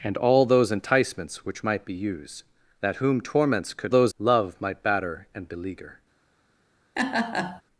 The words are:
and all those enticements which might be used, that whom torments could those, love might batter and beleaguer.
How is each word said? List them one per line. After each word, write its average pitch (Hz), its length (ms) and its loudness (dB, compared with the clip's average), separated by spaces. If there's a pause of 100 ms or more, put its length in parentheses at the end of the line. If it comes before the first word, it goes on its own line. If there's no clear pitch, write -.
and 101 140 -4
all 127 280 6
those 123 260 4
enticements 104 720 -2
which - 180 -8
might 107 220 -4
be 98 80 -10
used, 90 500 -8 (380)
that 98 160 -2
whom 131 240 0
torments 139 540 0
could 107 200 -2
those, 123 300 6
love 107 420 2
might 98 220 -6
batter 90 520 -2
and 92 140 -12
beleaguer. 87 520 -12 (1800)